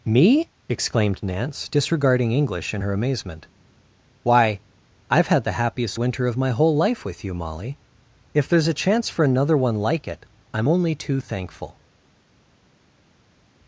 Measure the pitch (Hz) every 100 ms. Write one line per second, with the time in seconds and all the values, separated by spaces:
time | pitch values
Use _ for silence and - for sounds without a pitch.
0 | - 113 185 294 330 _ - 120 - 120
1 | 107 95 98 90 135 - - 147 - 160
2 | 135 127 117 123 135 90 - 104 98 98
3 | 123 127 92 80 - _ _ _ _ _
4 | _ _ 120 123 113 101 _ _ _ _
5 | _ 160 170 156 110 92 117 - 117 -
6 | 123 123 123 120 131 113 160 151 190 247
7 | 101 - 98 87 82 80 107 143 _ _
8 | _ _ _ 151 139 170 156 156 185 226
9 | - - 147 127 143 151 127 110 104 156
10 | - 80 - _ _ 110 117 180 170 160
11 | - 135 - 101 90 - 76 - _ _
12 | _ _ _ _ _ _ _ _ _ _
13 | _ _ _ _ _ _